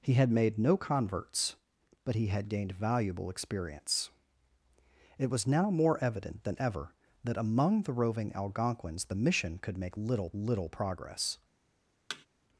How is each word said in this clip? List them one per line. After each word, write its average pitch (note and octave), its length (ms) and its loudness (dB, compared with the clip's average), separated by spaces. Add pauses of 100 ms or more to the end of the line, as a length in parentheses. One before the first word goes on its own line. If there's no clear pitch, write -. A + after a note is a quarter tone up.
He C3+ 140 2
had B2+ 160 6
made A2+ 260 4
no C3+ 200 6
converts; - 800 -2 (480)
but B2 100 0
he A2 120 2
had G2+ 220 0
gained G2+ 220 -2
valuable F#2+ 580 0
experience. F2 800 -4 (1080)
It C3+ 100 0
was B2 160 0
now D#3+ 240 4
more D#3+ 340 4
evident - 400 -2
than G#2 140 -2
ever G2 380 -4 (280)
that A#2+ 140 -2
among C3+ 460 2
the D#3 100 -2
roving A2+ 400 0
Algonquins G2 720 -4
the G2 100 -6
mission G2+ 440 0
could - 180 -6
make F#2 220 -6
little G#2+ 380 -2
little G2+ 360 -2
progress. - 720 -6 (1200)